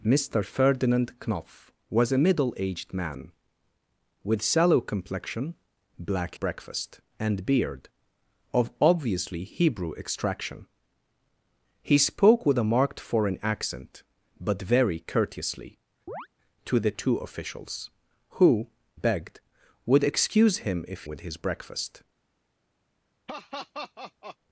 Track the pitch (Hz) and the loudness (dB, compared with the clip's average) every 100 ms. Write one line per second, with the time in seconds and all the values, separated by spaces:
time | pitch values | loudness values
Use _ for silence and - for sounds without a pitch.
0 | 104 143 - 110 98 - 135 127 123 123 | 2 2 2 -4 -4 2 2 4 2 2
1 | 123 - - 92 - - - _ _ 110 | 0 -6 -4 -4 -6 -20 -20 _ _ 0
2 | 120 131 170 156 127 - 98 92 - 92 | 2 4 4 2 0 0 -4 -4 -6 -6
3 | 85 65 82 _ _ _ _ _ _ _ | -6 -8 -14 _ _ _ _ _ _ _
4 | _ _ 101 110 - 160 175 143 - 101 | _ _ -2 -2 2 2 4 4 2 -6
5 | - 92 - 113 151 - _ _ _ - | -4 -8 -6 -6 -6 -8 _ _ _ -12
6 | 87 92 87 - 92 - - - - - | -4 -4 -4 -4 -6 -6 -10 -10 -10 -16
7 | _ _ 110 98 101 135 73 69 - _ | _ _ -2 -2 0 0 0 -6 -16 _
8 | _ _ _ _ _ 123 117 _ 156 175 | _ _ _ _ _ -2 -2 _ 4 4
9 | 135 90 - 85 92 - 170 107 85 - | 0 -2 -4 -8 -8 0 0 2 -6 -6
10 | - - 101 92 - 52 - _ _ _ | -8 -4 -2 -4 -8 -12 -18 _ _ _
11 | _ _ _ _ _ _ _ _ - 143 | _ _ _ _ _ _ _ _ 2 2
12 | - - 202 233 147 123 107 117 139 - | 2 6 6 6 4 2 2 2 0 -4
13 | - 113 104 92 107 110 - 67 67 - | -2 0 2 0 -2 -4 -6 -10 -14 -20
14 | _ _ _ _ 92 98 95 120 117 82 | _ _ _ _ -4 -2 2 2 2 0
15 | - 117 104 - - - 58 _ _ _ | -2 0 0 -4 -8 -10 -14 _ _ _
16 | - 587 - _ _ _ - 120 104 - | -12 -12 -12 _ _ _ -2 0 0 -2
17 | 131 117 - - - - 50 - - _ | -2 -2 -4 -10 -10 -12 -12 -14 -14 _
18 | _ _ _ - 175 110 117 _ _ - | _ _ _ 4 6 6 -2 _ _ -4
19 | 117 92 82 - _ _ _ _ - 139 | -2 -2 -6 -20 _ _ _ _ 2 4
20 | - - - 214 220 180 110 90 - 92 | 4 0 2 4 4 2 -2 -4 -4 -10
21 | 78 76 87 78 92 85 - - - - | -10 -10 -10 -6 -4 -6 -8 -10 -10 -14
22 | _ _ _ _ _ _ _ _ _ _ | _ _ _ _ _ _ _ _ _ _
23 | _ _ - 277 - 285 - 294 277 - | _ _ -16 -16 -12 -12 -10 -12 -14 -14
24 | 240 _ - - _ | -18 _ -20 -20 _